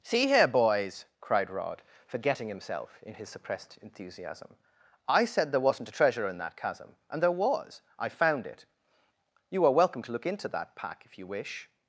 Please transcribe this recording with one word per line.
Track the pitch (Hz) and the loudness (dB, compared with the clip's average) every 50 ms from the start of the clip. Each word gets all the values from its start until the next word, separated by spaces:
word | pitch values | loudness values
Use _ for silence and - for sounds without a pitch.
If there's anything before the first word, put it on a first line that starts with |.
| _ | _
"See | - 226 233 269 | 0 2 2 4
here, | 269 277 247 185 | 6 6 6 6
boys," | 131 117 127 117 110 104 104 101 95 - - - _ _ _ | 6 6 6 6 6 4 2 0 -4 -8 -12 -20 _ _ _
cried | - - 113 101 98 90 | -2 0 2 2 2 0
Rod, | 95 95 87 85 87 - _ _ - - _ | -4 -6 -6 -6 -8 -10 _ _ -20 -20 _
forgetting | _ - 120 110 139 131 - 120 | _ -8 -2 0 0 0 0 -4
himself | 107 101 92 - - 98 71 57 - - - - | -8 -8 -10 -8 -6 -6 -6 -8 -10 -16 -18 -16
in | 107 107 | -16 -14
his | - 107 - | -12 -14 -14
suppressed | - 98 _ - 101 - - _ - _ | -14 -14 _ -8 -8 -8 -8 _ -20 _
enthusiasm. | - 107 _ - 98 90 - - 90 78 80 - - - - _ _ _ _ _ _ _ _ _ _ | -20 -18 _ -14 -14 -14 -12 -12 -12 -12 -12 -12 -16 -20 -20 _ _ _ _ _ _ _ _ _ _
"I | - 139 190 240 | 2 2 2 2
said | 226 - 208 160 147 | 2 0 0 0 2
there | 139 135 | 0 4
wasn't | 131 135 - - 123 | 4 2 2 2 -8
a | - | -12
treasure | - - 156 131 - 120 107 | 0 4 4 4 4 2 -4
in | 98 90 87 | -4 -4 -6
that | 85 80 _ | -8 -10 _
chasm, | - - 104 90 - - - - _ _ _ | -6 -6 -6 -6 -8 -16 -20 -20 _ _ _
and | - 156 | -4 0
there | 165 175 | 0 0
was. | 175 180 196 247 285 - - - - - _ _ _ | 2 0 0 0 -2 -2 -6 -12 -18 -20 _ _ _
I | - 110 123 | -8 -8 -8
found | - - 165 160 151 131 95 | -2 2 2 2 2 0 -6
it. | 76 57 - - _ _ _ _ _ _ _ _ _ _ _ _ _ _ _ _ _ | -10 -14 -16 -20 _ _ _ _ _ _ _ _ _ _ _ _ _ _ _ _ _
You | 175 190 175 | 0 4 4
are | 143 | 6
welcome | 131 156 180 180 - 131 110 | 6 6 4 4 2 -8 -8
to | - | -6
look | 117 120 - | -6 -4 -4
into | 170 202 202 - - | -4 -6 -4 -6 -6
that | 82 85 85 - _ | -6 -6 -8 -8 _
pack | - - 85 80 _ - | -10 -10 -10 -10 _ -18
if | _ - | _ -18
you | - 92 | -16 -12
wish!" | 90 101 101 - - - - - _ _ _ _ | -8 -8 -8 -8 -8 -12 -14 -14 _ _ _ _